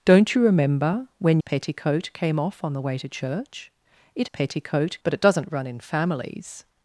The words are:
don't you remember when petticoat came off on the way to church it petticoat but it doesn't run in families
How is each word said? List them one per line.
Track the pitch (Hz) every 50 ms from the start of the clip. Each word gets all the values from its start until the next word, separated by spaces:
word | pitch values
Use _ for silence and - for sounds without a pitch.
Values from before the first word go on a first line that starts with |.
| _
don't | - 185 190 214 - -
you | 254
remember | 240 220 190 165 143 139 143 139 151 156 185 240 262 _ _ _
when | 185 165 165
petticoat | 160 - - 147 135 - - 147 - - 156 147 160 - - _
came | - 170 160 151 151
off | 147 190 - - -
on | 156 139
the | 139
way | 135 139 131
to | 131 -
church | 139 - - - 131 143 196 277 _ - - - - _ _ _ _ _ _ _ _ _
it | - 247
petticoat | - - - 143 - - 156 _ - - 147 151 180 - - _
but | 165 -
it | -
doesn't | - 202 185 170 - -
run | 156 139 131
in | 127 120 117
families | - - - 151 165 180 165 127 - - - - - - - - - _ _ _